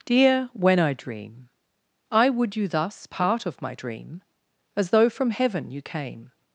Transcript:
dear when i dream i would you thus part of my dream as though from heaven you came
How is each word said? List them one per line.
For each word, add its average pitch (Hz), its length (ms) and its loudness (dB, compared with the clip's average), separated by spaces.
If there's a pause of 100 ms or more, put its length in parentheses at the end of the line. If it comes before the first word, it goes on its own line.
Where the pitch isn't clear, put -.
dear 262 480 4
when 185 260 4
i 151 140 2
dream 113 560 -12 (600)
i 226 180 4
would 240 260 -2
you 208 120 -2
thus 165 400 -4
part - 400 -2
of - 160 -6
my 120 140 -8
dream 120 480 -10 (540)
as 196 160 0
though 226 180 6
from 247 220 -2
heaven 196 400 -2
you 139 120 -10
came 123 500 -10 (220)